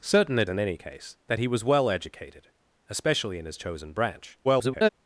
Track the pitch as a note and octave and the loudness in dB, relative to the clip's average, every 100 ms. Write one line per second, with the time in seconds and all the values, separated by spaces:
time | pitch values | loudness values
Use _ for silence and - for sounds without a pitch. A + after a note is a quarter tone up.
0 | - G3+ G3 A#2+ G2 F#2+ G#2 E2+ - - | 4 2 4 2 2 0 -2 -4 -10 -16
1 | - - _ A2+ B2 A#2+ A2+ C#3+ B2 F2+ | -20 -20 _ -2 0 0 2 2 4 0
2 | - - C#2+ - _ _ _ _ _ G#2 | -4 -16 -18 -18 _ _ _ _ _ -4
3 | D#3 D3 G#2+ F2+ D#2+ - F2 D#2+ D#2 D#2 | 0 0 -2 -6 -10 -10 -8 -8 -8 -2
4 | A2+ F2 - - C3 C3+ A#2+ C3 G#3+ _ | -2 -2 -20 -2 2 2 2 2 0 _